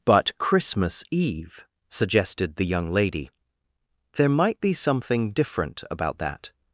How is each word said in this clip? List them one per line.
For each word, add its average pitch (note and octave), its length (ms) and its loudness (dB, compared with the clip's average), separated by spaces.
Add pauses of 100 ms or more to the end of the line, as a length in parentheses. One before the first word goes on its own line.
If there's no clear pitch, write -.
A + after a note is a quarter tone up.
"But G2+ 320 4
Christmas - 720 2
Eve?" G2+ 540 -4 (240)
suggested F#2+ 680 0
the G2 100 0
young F2 240 -2
lady. F2 420 -2 (840)
"There C#3+ 140 4
might E3 320 0
be G3 120 0
something A#2+ 600 0
different F#2 600 -2
about E2 280 -4
that. D2 320 -8 (240)